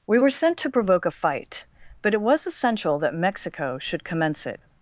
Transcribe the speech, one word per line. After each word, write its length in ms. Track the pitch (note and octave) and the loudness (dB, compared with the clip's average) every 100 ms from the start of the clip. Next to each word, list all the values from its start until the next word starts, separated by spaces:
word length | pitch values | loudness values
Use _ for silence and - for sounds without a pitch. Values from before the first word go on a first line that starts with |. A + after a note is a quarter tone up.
| - | 2
We 120 | A3+ | 4
were 120 | C4+ | 4
sent 280 | - E4 F4 | 4 2 0
to 100 | D4 | -2
provoke 380 | B3+ G3 F3+ F3 | 0 2 2 0
a 40 | |
fight, 560 | - E3 C#3 - - - _ - - | -2 -2 -2 -8 -14 -14 _ -20 -4
but 120 | G#3 | -2
it 80 | G#3 | 0
was 240 | G#3+ D#4 F4+ | 2 2 0
essential 520 | - B3 A3 E3 D3 | 0 0 0 0 0
that 140 | D#3 | -2
Mexico 640 | E3 F3+ - E3+ - C#3 C3 | 0 -2 -2 -8 -6 -6 -6
should 260 | - E3 | -6 -6
commence 420 | - E3 D#3 D3+ C3 | -4 -2 0 0 -2
it. 140 | - _ _ | -6 _ _